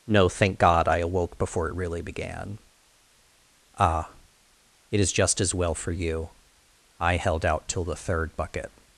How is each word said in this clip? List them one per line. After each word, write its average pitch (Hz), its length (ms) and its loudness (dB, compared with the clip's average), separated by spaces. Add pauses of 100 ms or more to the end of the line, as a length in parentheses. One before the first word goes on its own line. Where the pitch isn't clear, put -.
"No, 101 220 6
thank 98 280 0
God, 85 300 6
I 82 100 2
awoke 85 400 -2
before 87 320 -2
it 73 60 -8
really 85 280 -6
began." 87 560 -10 (1200)
"Ah! 80 320 2 (800)
it 104 100 2
is 95 120 2
just - 280 2
as 95 120 0
well 87 220 0
for - 180 -6
you. 80 380 -4 (680)
I 87 180 2
held 85 280 0
out 78 240 0
till 90 160 -4
the 82 120 -4
third 82 380 -4
bucket. - 380 -8 (240)